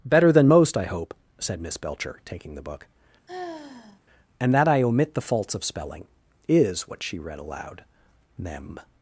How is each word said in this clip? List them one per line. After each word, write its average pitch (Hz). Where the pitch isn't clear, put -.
"Better 160
than 147
most, 160
I 98
hope," 87
said 85
Miss 82
Belcher, -
taking 82
the 69
book; 73
and 127
that 151
I 135
omit 123
the 123
faults 110
of 98
spelling 76
is 139
what -
she 90
read 76
aloud 76
Mem. 76